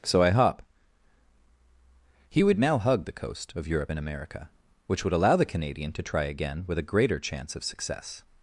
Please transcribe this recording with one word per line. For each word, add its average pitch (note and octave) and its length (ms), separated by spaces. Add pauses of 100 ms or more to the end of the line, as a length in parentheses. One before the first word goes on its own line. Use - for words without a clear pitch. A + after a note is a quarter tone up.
So - 180
I F2+ 100
hop A2+ 320 (1700)
he - 120
would G2+ 140
now C#3 200
hug A2 260
the - 80
coast - 460
of D#2 100
Europe D#2 240
and D#2 100
America, D2 520 (360)
which - 160
would F2 120
allow G2 200
the F3+ 120
Canadian D2+ 460
to - 100
try D#2+ 220
again D2 420
with F2+ 100
a E2 60
greater G2+ 360
chance - 380
of - 80
success. - 580 (200)